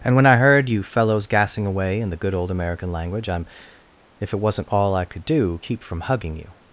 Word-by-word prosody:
And 125 +1 +3
when 135 +1 +6
I 130 -2 +9
heard 140 +1 +6
you 110 -4 -1
fellows 110 -1 0
gassing 105 0 +1
away 95 +1 -2
in 110 - -4
the 85 - -7
good 95 +3 -3
old 90 0 -3
American 90 0 -5
language, 90 +6 -6
I'm 85 -2 -4 0.7
if - - -8
it 105 - -2
wasn't 105 0 -1
all 100 -1 +1
I 90 -1 -1
could 95 - -15
do 130 - 0
keep 120 +4 -7
from 85 -1 -9
hugging 85 -7 -4
you! - - -17
100 Hz, 230 wpm, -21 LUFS, 90-115 Hz, 0.7 s, I